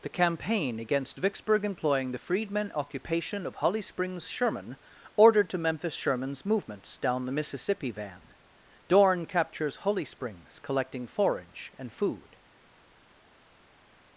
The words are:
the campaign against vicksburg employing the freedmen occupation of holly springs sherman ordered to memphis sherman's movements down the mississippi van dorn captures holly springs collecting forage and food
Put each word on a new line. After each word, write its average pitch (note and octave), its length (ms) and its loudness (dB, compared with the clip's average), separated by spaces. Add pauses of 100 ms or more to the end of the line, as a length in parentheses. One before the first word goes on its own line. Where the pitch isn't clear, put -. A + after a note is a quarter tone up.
the - 80 -6
campaign E3+ 680 0
against C3 400 0
vicksburg G3+ 440 0
employing C#3+ 500 0
the B2 60 -4
freedmen G3+ 600 -2
occupation E3 720 -4
of A#2+ 80 -8
holly G3 260 2
springs F#3 460 -4
sherman B2+ 480 -2 (400)
ordered G#3+ 340 8
to F3+ 80 -2
memphis D#3+ 380 -2
sherman's C3+ 500 -2
movements G3 520 -2
down B2+ 280 0
the B2+ 60 -4
mississippi C#3+ 600 0
van G2+ 420 -12 (540)
dorn F#3 380 6
captures D#3 520 -2
holly G3 260 0
springs G#2 560 -6
collecting C3 480 -4
forage A2+ 720 -2
and B2 120 -8
food C#3+ 460 -4 (1800)